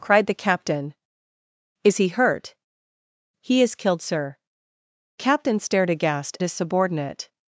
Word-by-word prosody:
cried 205 0 +5
the 210 - 0
captain. 160 -7 -2 0.9
"Is 205 -2 +5
he 195 - +3
hurt?" 250 - 0 0.8
"He 255 0 +2
is 245 -1 +3
killed, 185 -6 -1
sir." 145 -5 -4 0.8
Captain 275 -3 +1
stared 190 -3 +1
aghast 150 -4 -1
his 175 -2 -1
subordinate. 180 -5 -2
185 Hz, 120 wpm, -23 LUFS, 160-215 Hz, 0.9 s, cried